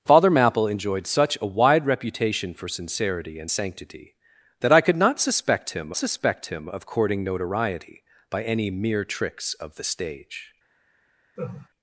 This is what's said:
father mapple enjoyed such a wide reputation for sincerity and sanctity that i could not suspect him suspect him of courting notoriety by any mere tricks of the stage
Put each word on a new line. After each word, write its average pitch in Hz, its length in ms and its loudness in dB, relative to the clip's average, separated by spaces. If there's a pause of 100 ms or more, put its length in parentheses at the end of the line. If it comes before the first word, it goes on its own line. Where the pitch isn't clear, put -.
father 165 260 8
mapple 117 400 4
enjoyed 98 340 -2
such - 360 0
a 110 40 -2
wide 127 400 4
reputation 110 680 -2
for - 140 -12
sincerity 85 720 -6
and 80 120 -10
sanctity - 680 -8 (460)
that 123 120 4
i 160 80 10
could 170 160 2
not 214 240 2
suspect - 500 -2
him 80 260 -8
suspect - 500 -4
him 80 220 -10
of 95 180 -10
courting 101 380 -2
notoriety 92 800 -4 (260)
by 110 140 -4
any 113 260 -2
mere 104 340 -2
tricks - 500 -6
of 78 220 -14
the - 80 -12
stage - 680 -10 (1300)